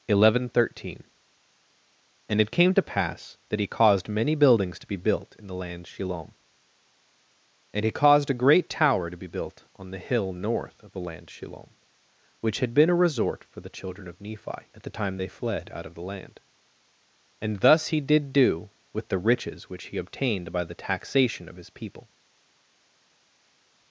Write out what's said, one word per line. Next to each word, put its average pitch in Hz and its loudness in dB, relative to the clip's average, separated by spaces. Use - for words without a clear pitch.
Eleven 110 4
thirteen - -2
And 107 2
it 104 2
came 180 4
to 185 4
pass - -4
that 104 -2
he 104 -2
caused 104 4
many 113 0
buildings 117 4
to - -20
be 104 -2
built 92 -2
in 101 -18
the 95 -8
land 87 -8
Shilom; 92 -8
and 104 -2
he 110 2
caused 147 4
a 123 -2
great 151 4
tower 101 0
to 87 -10
be 92 -12
built 85 -8
on 92 -12
the 92 -10
hill 98 -2
north 92 -6
of 101 -20
the 95 -6
land 85 -8
Shilom, - -14
which 113 -2
had 117 -2
been 151 6
a 180 4
resort 131 0
for - -14
the 92 -14
children 92 -10
of 85 -14
Nephi - -10
at - -20
the - -8
time 98 -4
they 92 -4
fled 95 -4
out 82 -8
of 87 -14
the 85 -10
land; 98 -10
and 110 -2
thus 135 4
he 156 0
did 147 2
do 101 2
with 110 -6
the 95 0
riches 90 0
which 90 -12
he 98 -8
obtained 90 -4
by 87 0
the 85 -8
taxation 98 -2
of 90 -14
his 90 -16
people. - -14